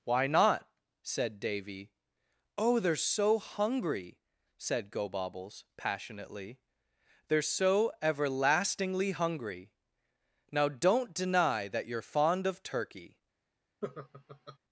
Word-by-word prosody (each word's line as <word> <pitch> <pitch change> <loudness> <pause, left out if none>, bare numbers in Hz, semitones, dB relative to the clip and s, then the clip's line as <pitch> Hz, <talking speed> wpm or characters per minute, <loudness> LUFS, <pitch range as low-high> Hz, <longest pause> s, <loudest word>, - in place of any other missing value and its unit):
"Why 125 +3 +2
not?" 150 - +4 0.3
said 110 -3 -3
Davy. 100 -1 -6 0.6
"Oh, 235 +3 +4
they're 175 -7 +2
so 210 +7 +3
hungry!" 205 - -3 0.4
said 100 - -3
Gobobbles, 95 -1 -6
passionately. 105 +6 -7 0.7
"They're 155 0 +3
so 190 +8 +3
everlastingly 155 +7 +2
hungry. 150 - -4 0.8
Now 145 0 +3
don't 185 - +2
deny 175 - +2
that - - -4
you're 115 -1 -4
fond 165 - +1
of 190 0 -2
turkey." - - -7
155 Hz, 95 wpm, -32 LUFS, -, 0.8 s, not